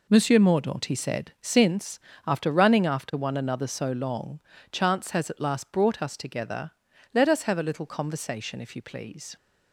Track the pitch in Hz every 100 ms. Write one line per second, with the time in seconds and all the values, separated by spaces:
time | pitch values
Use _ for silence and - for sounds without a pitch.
0 | _ 214 - 233 196 165 - - - 139
1 | - - - _ - 247 202 190 - -
2 | _ - - 143 165 151 208 226 175 135
3 | - 143 139 139 131 127 135 - 135 123
4 | 131 117 - 147 _ - _ - 185 185
5 | - 175 156 - 147 135 - 185 214 -
6 | 143 - 135 123 113 113 151 _ _ _
7 | _ 233 285 202 - 175 156 151 151 -
8 | 151 151 - 113 - 123 120 123 - 120
9 | 113 156 - - _ _ _